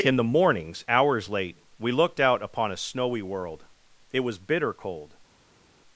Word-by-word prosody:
In 130 -1 +5
the 120 - +3
mornings, 115 - +2
hours 120 -3 +4
late, 95 -4 -4 0.2
we 120 +2 -2
looked 170 +4 +2
out 130 -2 +5
upon 110 -3 -3
a 90 - -9
snowy 125 +3 -3
world. 95 -4 -8 0.5
It 130 - +2
was 120 -6 -4
bitter 95 - -1
cold. 75 0 -12
115 Hz, 160 wpm, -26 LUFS, 95-130 Hz, 0.5 s, In